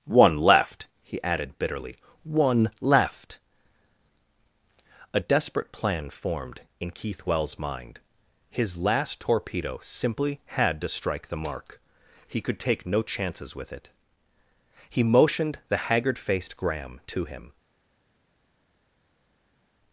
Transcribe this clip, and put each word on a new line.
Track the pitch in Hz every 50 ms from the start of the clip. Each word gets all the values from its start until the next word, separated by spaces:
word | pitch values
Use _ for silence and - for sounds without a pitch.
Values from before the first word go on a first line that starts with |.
| _
"One | - 104 123 113 90 78 73
left!" | 78 95 95 76 - - - _ - _ _ _ _
he | - - -
added | - 87 87 78 73 67 - _
bitterly. | - 78 73 69 64 64 - _ _ - - _ _
"One | 160 151 156 147 131 123 117 110 107 _ -
left!" | - 135 143 123 90 - - - - _ - - _ _ _ _ _ _ _ _ _ _ _ _ _ _ _ _ _ _ _ _ _ _ _ _ _ _ _ _ _ _ - - - _ -
A |
desperate | 104 - - 139 - - - _ - - _
plan | - - - 104 90 80 73 67
formed | - - - 95 82 76 65 64 73 - - _ _ _
in | 90 90
Keith | - - - 107 98 - -
Wells' | 90 85 80 78 73 - -
mind. | 78 71 67 64 60 57 - - _ _ _ _ _ _ _ _ _ _
His | - - 117 98 90
last | 87 87 101 110 131 - - - _
torpedo | - - 117 107 - - - 90 78 69 65 -
simply | - - - - - 120 113 - 143 143 143 - _
had | - - - 120 92 80 76
to | 87 85
strike | - - - - 76 80 - -
the | 85
mark; | 78 78 76 67 62 - - - _ _ _ _ _ _ _ _ - _ _
he | - 117
could | - - 110 -
take | - 127 117 - -
no | 90 95 107
chances | 113 - - - 98 90 80 - 69 69 -
with | 67 65 -
it. | - 67 - - _ _ _ _ _ _ _ _ _ _ _ _ _ _ _ _ _ - - _
He | - 127
motioned | 117 113 113 123 151 151 - - 160 156 147 - _ _
the | 101 95 - -
haggard | 117 120 120 131 135 -
faced | - - 98 92 - - -
Graham | - 95 85 80 76 69 64 62 60 _ -
to | - 95 82
him. | - 67 60 58 62 _ _ _ _ _ _ _ _ _ _ _ _ _ _ _ _ _ _ _ _ _ _ _ _ _ _ _ _ _ _ _ _ _ _ _ _ _ _ _ _ _ _ _ _ _ _ _ _